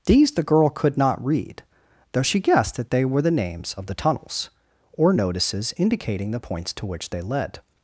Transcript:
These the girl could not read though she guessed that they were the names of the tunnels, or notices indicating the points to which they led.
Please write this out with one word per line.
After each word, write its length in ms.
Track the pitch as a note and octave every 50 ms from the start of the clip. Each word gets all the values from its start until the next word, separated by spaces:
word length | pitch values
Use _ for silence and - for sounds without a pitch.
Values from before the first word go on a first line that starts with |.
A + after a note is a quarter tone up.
| _
These 260 | - A3 C4+ D4+ C#4
the 120 | - F3 D3+
girl 260 | - D#3 D#3 D#3 D3
could 280 | - - - C#3+ -
not 260 | - C3+ C3 A2+ - A#2
read 400 | C3 D#3+ B2+ - - - - - _ _ _ _ _ _ _ _ _ -
though 100 | C3 C3+
she 180 | - - G3
guessed 340 | - E4+ F4+ - A2 - -
that 160 | - A#2 _
they 140 | - B2+ C3
were 160 | C3 C3 C#3+
the 100 | D3 E3
names 420 | E3+ C#3+ G2 F2 E2+ F2 - - -
of 100 | G2 F#2+
the 100 | F#2 G2+
tunnels, 540 | - - D#3+ C#3+ - - - - - - - _ _ _ _ _ _ _ _
or 220 | - - D#3 F3+
notices 640 | G3 A#2 G2+ F2+ F2 F2+ - - - G2 G2+ - -
indicating 560 | - F3 A3 A#3 - - - G#2 F#2 G2 G#2+
the 80 | A2+
points 340 | A#2+ - - F#2 E2+ F2+ -
to 140 | - - -
which 240 | G2 F2 D#2+ - -
they 140 | - F2 E2+
led. 380 | G2 C3 C#3+ G2+ - - - _ _ _ _